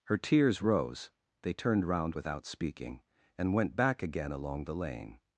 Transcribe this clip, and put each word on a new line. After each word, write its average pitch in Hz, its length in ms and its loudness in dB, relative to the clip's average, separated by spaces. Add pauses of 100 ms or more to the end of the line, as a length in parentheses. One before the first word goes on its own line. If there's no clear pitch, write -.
Her 104 120 2
tears 139 440 4
rose; 80 500 0 (320)
they 90 100 -2
turned 104 340 2
round 82 280 0
without 76 340 -6
speaking, 64 560 -8 (340)
and 92 180 0
went 104 220 0
back 127 260 0
again 73 300 -4
along 71 320 -4
the 78 100 -6
lane. 58 440 -8 (180)